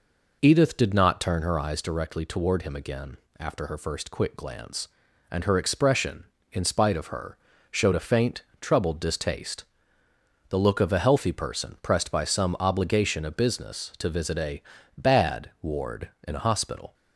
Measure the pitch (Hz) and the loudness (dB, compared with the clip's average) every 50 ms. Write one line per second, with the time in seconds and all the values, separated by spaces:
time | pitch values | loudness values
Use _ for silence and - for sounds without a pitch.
0 | _ _ _ _ _ _ _ _ - 143 156 156 160 - - - 123 101 98 101 | _ _ _ _ _ _ _ _ 6 8 8 8 6 4 4 0 0 2 6 6
1 | 92 90 - - - 92 87 82 78 87 87 76 71 76 76 76 - 87 80 82 | 6 6 4 2 -2 -2 0 0 0 0 0 0 0 -2 -4 -4 -4 -4 -4 -4
2 | 80 - - 82 80 - - 92 85 90 92 87 78 78 71 71 71 - 69 67 | -4 -4 -6 -8 -8 -4 -4 -2 0 0 0 0 -2 -6 -8 -8 -8 -8 -8 -8
3 | 71 71 64 _ _ _ _ - - 71 - - 76 71 76 76 - 80 73 69 | -10 -12 -14 _ _ _ _ -8 -8 -8 -6 -8 -8 -8 -8 -6 -6 -6 -6 -6
4 | - - - - 104 - - - 78 67 60 55 57 - - - - - _ _ | -8 -12 -4 -4 -4 -4 -4 -10 -12 -12 -12 -12 -14 -10 -10 -10 -10 -10 _ _
5 | _ _ _ _ _ _ - 87 85 101 98 92 87 - - - 139 135 131 - | _ _ _ _ _ _ -6 -2 0 2 2 2 2 -2 -2 2 2 2 2 2
6 | - 82 - - - _ _ _ _ _ - 98 90 - - - 107 107 95 78 | -2 -4 -6 -10 -18 _ _ _ _ _ -6 -2 -2 0 2 2 2 2 2 -2
7 | - - - 60 53 - - _ _ _ _ _ _ _ - - - 98 90 - | -4 -8 -10 -10 -10 -12 -16 _ _ _ _ _ _ _ -4 2 4 4 4 2
8 | - - 120 117 117 120 - - _ _ _ _ - - 160 131 95 82 80 76 | 2 2 4 4 4 2 -2 -6 _ _ _ _ -2 2 2 2 2 0 -2 -2
9 | - 82 - - - 90 78 - - - - - - _ _ _ _ _ _ _ | -2 -4 -2 -2 -2 -4 -4 -4 -8 -12 -12 -12 -14 _ _ _ _ _ _ _
10 | _ _ _ _ _ _ _ _ _ _ - 95 98 101 98 - 98 80 95 87 | _ _ _ _ _ _ _ _ _ _ 0 4 4 4 4 4 2 2 2 2
11 | 87 127 143 143 - 92 80 - - - - - - - - _ - - 98 85 | 4 4 4 4 2 -2 -4 -2 -8 -6 -6 -8 -8 -10 -12 _ -2 0 0 0
12 | - - - 80 76 - - - 95 90 90 - 92 95 92 95 92 85 110 104 | 0 -2 -2 -4 -2 -2 0 0 0 0 0 0 0 0 0 0 0 2 2 0
13 | 104 - - 82 78 78 78 - 120 123 - - 67 53 - - - - - _ | 0 0 -2 -4 -6 -6 -2 0 0 0 0 -4 -10 -12 -12 -12 -12 -14 -10 _
14 | - 90 80 87 80 - 82 82 80 73 73 71 _ - - - _ _ _ - | -6 -2 -2 -2 -2 -2 -4 -4 -4 -6 -6 -10 _ -20 -20 -20 _ _ _ 0
15 | - 131 135 123 92 76 65 - - - _ _ - 80 76 71 67 60 58 52 | 2 4 6 6 4 2 -2 -8 -12 -18 _ _ -6 -4 -4 -4 -4 -6 -8 -10
16 | - - _ _ - - 76 71 - 113 107 - - - - - - - _ _ | -12 -16 _ _ -10 -8 -8 -2 0 0 0 0 -2 -6 -8 -12 -12 -18 _ _
17 | _ _ _ | _ _ _